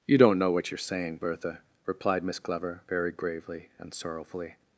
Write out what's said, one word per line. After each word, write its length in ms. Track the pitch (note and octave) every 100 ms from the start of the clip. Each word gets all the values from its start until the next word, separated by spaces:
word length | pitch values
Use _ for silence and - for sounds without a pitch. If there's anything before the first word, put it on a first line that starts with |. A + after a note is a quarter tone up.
| -
"You 100 | C3+
don't 220 | A#2+ F#2+
know 120 | F#2+
what 200 | F2 -
you're 60 | -
saying, 400 | - F#2+ E2+ D#2+
Bertha," 420 | F2 E2 F2 D#2+ _ _
replied 380 | - F#2+ G2+ F#2
Miss 160 | F2+ E2+
Glover, 420 | - F2 F2 F2 -
very 240 | F2+ F2
gravely 580 | E2+ F2+ E2 E2 E2 E2 -
and 140 | F2
sorrowfully. 640 | - E2+ D#2+ D2+ F#2 E2+ - _